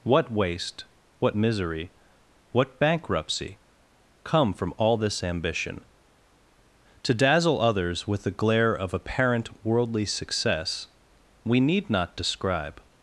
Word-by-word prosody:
What 160 Hz, -7 st, +4 dB
waste, 95 Hz, -5 st, -3 dB, 0.3 s
what -, -, +1 dB
misery, 95 Hz, -6 st, -1 dB, 0.6 s
what 130 Hz, +1 st, +1 dB
bankruptcy, 150 Hz, -, 0 dB, 0.6 s
come -, -, +3 dB
from -, -, -5 dB
all 115 Hz, +1 st, +4 dB
this 105 Hz, -2 st, -2 dB
ambition 85 Hz, -2 st, -4 dB, 1.2 s
to -, -, +2 dB
dazzle 150 Hz, +3 st, +5 dB
others 90 Hz, -7 st, +1 dB
with 100 Hz, -1 st, -2 dB
the 100 Hz, -, -2 dB
glare 110 Hz, +3 st, +3 dB
of 95 Hz, -1 st, -5 dB
apparent 115 Hz, +5 st, -1 dB
worldly 115 Hz, -1 st, +1 dB
success, -, -, -1 dB, 0.6 s
we 120 Hz, +3 st, +4 dB
need 190 Hz, +9 st, +2 dB
not 90 Hz, -1 st, -1 dB
describe. -, -, -2 dB
110 Hz, 115 wpm, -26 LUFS, 95-125 Hz, 1.2 s, dazzle